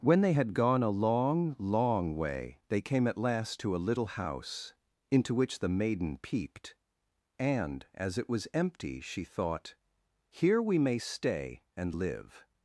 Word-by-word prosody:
When 170 +5 +8
they 195 -3 +5
had 135 -9 +2
gone 125 +1 +5
a 105 -3 +1
long, 135 +9 +3
long 100 -5 +1
way, 70 -5 -4
they 105 -2 +2
came 130 0 +2
at 115 - 0
last 115 -1 -1
to 100 -4 -1
a 85 - -2
little 115 +4 0
house, - - -6 0.4
into 130 -2 +4
which 130 +1 +1
the - - -1
maiden 90 -6 -1
peeped; - - -6 0.6
and 115 - -1
as 95 -1 -3
it 120 - -3
was 115 -4 -1
empty, 165 - -2
she - - -6
thought, 80 -1 -4 0.6
"Here 210 +7 +4
we 200 -6 +3
may 130 -5 +3
stay 65 - -3
and 90 -2 -4
live." 90 +2 -6
115 Hz, 160 wpm, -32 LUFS, 90-130 Hz, 0.6 s, When